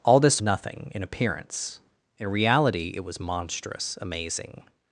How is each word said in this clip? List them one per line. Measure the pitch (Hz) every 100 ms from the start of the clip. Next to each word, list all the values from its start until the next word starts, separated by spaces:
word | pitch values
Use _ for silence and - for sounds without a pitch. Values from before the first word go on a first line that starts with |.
All | - 135
this | 147 -
nothing, | 107 98 - - -
in | 104
appearance; | 92 - 117 78 - - - - _ _ _ _
in | 101
reality, | 104 110 135 143 87 85
it | 92
was | 90 85
monstrous, | 87 87 87 - - - - -
amazing. | 95 82 82 - - - - _ _